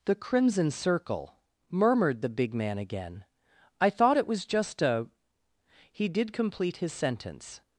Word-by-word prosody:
"The 200 - +3
Crimson 215 -8 +2
Circle," 160 - -2 0.3
murmured 185 - +3
the 130 - -2
big 120 0 -2
man 105 -3 -3
again. 95 -2 -9 0.6
"I 195 - +7
thought 235 +7 +5
it 255 - +2
was 215 -5 -2
just 215 -4 -2
a" 115 -5 +2 0.8
he 210 0 -2
did 220 +4 -1
complete 195 -6 -2
his 170 -4 -4
sentence. 120 -5 -6
175 Hz, 145 wpm, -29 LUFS, -, 0.8 s, I